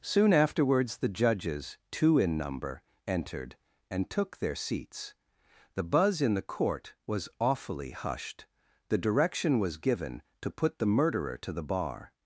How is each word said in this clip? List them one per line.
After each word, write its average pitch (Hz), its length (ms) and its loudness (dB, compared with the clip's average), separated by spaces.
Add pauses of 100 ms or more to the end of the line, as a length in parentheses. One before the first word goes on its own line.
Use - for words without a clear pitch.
Soon 208 320 4
afterwards 139 640 4
the 120 120 -2
Judges, 90 680 0 (140)
two 156 260 4
in 90 180 4
number, 69 460 -4 (260)
entered, 78 480 -4 (340)
and 95 200 -2
took - 280 -4
their 76 180 -2
seats. - 580 -8 (640)
The 92 80 -4
buzz 156 380 2
in 120 120 4
the 98 80 0
Court - 540 -4 (100)
was 104 240 -4 (100)
awfully 92 520 -2
hushed. - 540 -8 (440)
The 110 80 4
direction 127 600 2
was 87 180 0
given 80 460 -2 (180)
to - 80 -4
put - 300 -2
the 107 80 2
Murderer 104 500 0
to - 160 -8
the 78 100 -4
bar. 71 500 -4 (120)